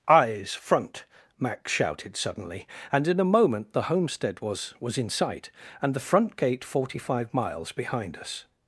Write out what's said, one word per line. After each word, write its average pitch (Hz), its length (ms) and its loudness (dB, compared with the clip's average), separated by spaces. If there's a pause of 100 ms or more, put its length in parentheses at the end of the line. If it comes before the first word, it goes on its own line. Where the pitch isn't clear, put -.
"Eyes 113 480 6
front!" - 500 0 (320)
Mac 117 300 -4
shouted 98 500 -2
suddenly, 95 500 -8 (240)
and 143 160 2
in 180 120 2
a 190 140 4
moment 131 400 4
the 123 100 2
homestead 160 560 0
was 104 400 -6
was 120 180 -4
in 117 120 -2
sight, 107 420 -2 (320)
and 139 100 0
the 131 140 -4
front 208 300 4
gate 127 260 0
forty 131 360 -2
five 120 360 -4
miles 82 380 -2
behind 107 440 -6
us. - 280 -12 (240)